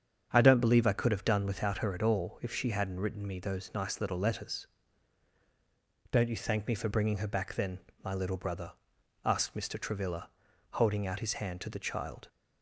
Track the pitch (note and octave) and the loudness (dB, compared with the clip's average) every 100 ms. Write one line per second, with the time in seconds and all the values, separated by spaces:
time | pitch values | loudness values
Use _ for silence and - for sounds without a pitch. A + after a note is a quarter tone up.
0 | _ _ _ A#2+ B2 B2+ A#2 A#2+ A2 G2+ | _ _ _ 8 8 8 6 6 6 2
1 | A#2+ G2+ - G#2 G2 F#2+ G#2 G2 G#2+ F2+ | 0 2 2 2 0 -2 -2 -2 -4 0
2 | A2 G#2 F2+ - A#2+ - A#2+ G2+ G2 F2+ | 2 2 -2 -6 -8 -4 -2 -2 -2 -2
3 | G2+ G2+ G2+ F#2 G2 F#2+ - G#2+ G2 - | -4 -2 -6 -4 -4 -4 -4 -6 -6 -4
4 | G#2 F2+ G#2 A2 - - - _ _ _ | -4 0 0 -2 -8 -10 -10 _ _ _
5 | _ _ _ _ _ _ _ _ _ _ | _ _ _ _ _ _ _ _ _ _
6 | _ B2 A#2 G#2+ - G#2+ G#2+ A#2 A2 A2 | _ 2 2 -2 -2 -2 -2 -2 0 0
7 | G#2+ G2 G#2 G2 F#2 - F#2+ F#2 - _ | 2 0 -2 -4 -4 -4 -4 -6 -12 _
8 | G2 F#2+ F#2 F#2 F#2 F2 E2+ - _ _ | -6 -2 -2 -2 -4 -6 -8 -12 _ _
9 | _ _ - G2+ - A2 - - - G2+ | _ _ -2 0 -2 -6 -6 -8 -4 -2
10 | F#2 E2+ - _ _ _ _ - A2+ G#2 | -2 -4 -8 _ _ _ _ 2 2 2
11 | G2 F#2 A2 - G2+ F#2 A2 G#2 - - | -2 -4 -6 -4 -6 -6 -8 -8 -6 -6
12 | D2+ B1 - _ _ _ | -6 -10 -18 _ _ _